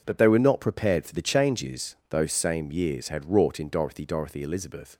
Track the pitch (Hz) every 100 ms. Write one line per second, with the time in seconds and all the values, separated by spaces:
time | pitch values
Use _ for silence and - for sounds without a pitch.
0 | - 101 110 110 139 - 113 - 110 85
1 | - 87 - 139 139 123 67 62 - -
2 | _ 78 78 - 90 82 76 80 85 65
3 | - 76 71 101 76 - 76 82 73 -
4 | 76 82 73 71 71 92 85 - -